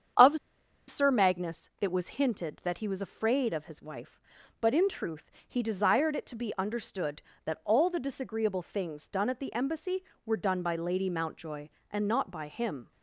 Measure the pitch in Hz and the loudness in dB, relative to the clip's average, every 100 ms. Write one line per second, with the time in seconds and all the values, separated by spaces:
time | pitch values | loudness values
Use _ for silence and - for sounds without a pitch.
0 | _ - 262 302 _ _ _ _ - - | _ 8 8 8 _ _ _ _ -8 2
1 | 277 247 185 175 175 160 - _ 196 180 | 4 6 4 2 -4 -6 -10 _ -2 -2
2 | 175 - 269 214 165 - 175 175 214 185 | -4 0 0 0 -6 -4 -6 -4 -4 -4
3 | 190 - 220 277 247 165 147 151 151 139 | -6 -2 0 2 0 -4 -8 -14 -10 -10
4 | 143 _ _ - - _ 226 285 381 - | -10 _ _ -20 -20 _ 2 4 2 0
5 | 175 156 _ - _ 247 220 185 190 220 | -6 -6 _ -20 _ -4 -2 0 4 4
6 | 311 294 - 226 226 - 196 233 - 196 | 2 -2 -8 -8 -6 -4 -4 -4 -6 -4
7 | 156 151 - - - 156 - 226 339 339 | -4 -6 -20 -10 -6 -6 2 4 4 0
8 | 240 - 233 220 214 185 - 208 175 147 | -4 -4 -4 0 0 -2 -4 -4 -4 -8
9 | - 190 220 254 277 233 269 320 - 370 | -6 -2 -2 -2 -4 -2 -2 -2 -4 -4
10 | _ _ - 220 196 185 175 170 170 185 | _ _ -4 -2 0 0 -2 -2 -2 0
11 | 190 170 165 - 160 147 147 _ _ 208 | 0 0 -4 -6 -8 -8 -10 _ _ -2
12 | 202 240 233 170 151 - 233 139 117 _ | 0 0 -2 -8 -10 -4 -4 -4 -10 _